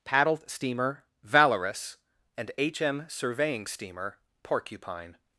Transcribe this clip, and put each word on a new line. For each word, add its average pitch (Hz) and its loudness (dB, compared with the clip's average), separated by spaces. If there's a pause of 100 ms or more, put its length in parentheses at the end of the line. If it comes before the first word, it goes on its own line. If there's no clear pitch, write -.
paddled 147 2
steamer 127 -4 (180)
Valorous, 107 4 (400)
and 113 -8
H 147 -2
M 147 -2
surveying 123 -2
steamer 92 -10 (260)
Porcupine. 90 -6 (200)